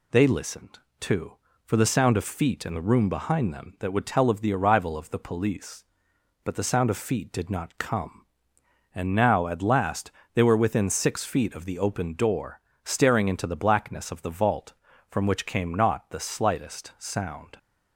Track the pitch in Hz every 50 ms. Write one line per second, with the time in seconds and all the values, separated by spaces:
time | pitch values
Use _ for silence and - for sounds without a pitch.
0 | _ _ - 120 143 135 107 76 71 - - - - - - - _ _ _ _
1 | - - 113 87 80 - - _ _ _ _ _ _ - 117 110 113 - - 139
2 | 131 127 113 101 - - - - 151 135 90 - - 87 85 85 80 101 123 123
3 | 107 92 82 78 - - 160 165 127 90 73 67 - - - _ - 95 95 101
4 | - - - 135 131 123 107 101 110 107 98 92 95 101 110 110 90 85 78 78
5 | - - - 95 - - 87 87 98 107 90 - - - - - _ _ _ _
6 | _ _ _ _ _ _ _ _ _ 104 - - 110 - - 127 127 117 98 -
7 | - - 139 107 - - - - 95 87 101 87 85 - _ _ - - 117 101
8 | 78 - - - _ _ _ _ _ _ _ _ _ _ _ _ _ _ _ 92
9 | 92 92 95 107 120 123 110 92 87 85 85 85 95 104 127 135 104 80 76 -
10 | - - _ - _ _ _ 120 120 117 113 110 113 110 - 117 101 95 - -
11 | - 147 - - - - - 143 117 90 - 80 85 95 90 87 95 101 98 -
12 | 90 82 80 80 120 110 98 78 67 64 - - _ _ _ _ _ - - -
13 | 143 131 123 110 101 98 92 - - 85 85 76 - 104 107 104 - - - -
14 | - - 87 - - 87 82 87 107 104 82 69 _ - _ _ _ _ _ _
15 | _ _ - 101 98 101 95 - - - - 98 90 85 85 98 113 104 - -
16 | _ _ 85 82 - - - - 107 107 90 76 73 76 - - - - _ _
17 | - - - 107 98 85 76 73 73 - - - _ _ _ _ _ _ _